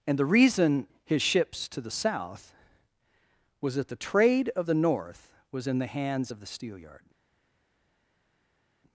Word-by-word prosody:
And 145 -1 0
the 140 - +2
reason 180 - +5 0.2
his - - 0
ships - - +1
to - - -9
the - - -12
South - - -5 1.1
was 140 -2 -4
that 140 -2 -4
the 120 - -9
trade 235 - +3
of 175 -2 -3
the 165 - +1
North 155 - -2 0.2
was 130 -1 -8
in 130 -1 -1
the 130 - -2
hands 135 -1 -5
of 115 -4 -12
the 100 - -19
Steelyard. 90 - -14
140 Hz, 150 wpm, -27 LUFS, 125-170 Hz, 1.1 s, reason